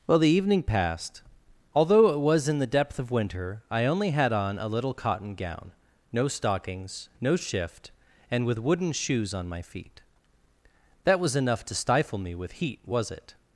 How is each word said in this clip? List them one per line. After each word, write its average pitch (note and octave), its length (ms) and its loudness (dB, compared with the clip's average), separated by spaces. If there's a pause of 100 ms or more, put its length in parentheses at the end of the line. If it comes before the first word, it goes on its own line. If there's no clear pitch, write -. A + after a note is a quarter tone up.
"Well, E3 120 6
the D#3 100 6
evening F#3+ 340 4
passed. F2 580 -2 (520)
Although G3 360 6
it D3 100 0
was D3 300 2
in D3+ 100 0
the C3 80 0
depth C#3+ 320 0
of B2 120 -6
winter, G2+ 600 -2
I A#2 140 0
only F#3 240 0
had C#3 240 2
on G2 260 -2
a A2 80 -4
little A#2+ 260 -2
cotton G2+ 420 -4
gown, F2+ 360 -10 (400)
no A#2+ 160 0
stockings, F#2+ 840 -4 (120)
no C3+ 140 2
shift, - 560 -6 (380)
and B2 160 0
with A#2 120 0
wooden E3+ 340 0
shoes A2+ 420 -2
on F2+ 140 -6
my F2 140 -8
feet: - 400 -16 (1000)
that F#3 160 4
was D#3+ 160 0
enough B2+ 300 0
to G2+ 100 -10
stifle B2 440 0
me F2+ 160 -6
with F2+ 180 -8
heat, C#3+ 320 -6
was A#2+ 260 -2
it? - 240 -16 (200)